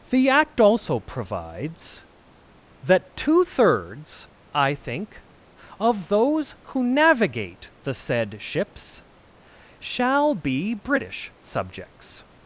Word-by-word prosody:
The 260 +1 +4
act 300 +1 +4
also 210 - +5
provides, 110 - -7 0.8
that 185 0 +2
two 335 +5 +4
thirds, 225 - +1 0.3
I 140 -1 +3
think, 185 +8 -9 0.6
of 225 -6 0
those 270 +9 +2
who 260 -2 -3
navigate 245 - +2
the - - -4
said 110 -3 -2
ships - - -4 0.8
shall 280 +4 +2
be 150 - -2
British 265 +5 -3
subjects. - - -8
215 Hz, 95 wpm, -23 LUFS, -, 0.8 s, also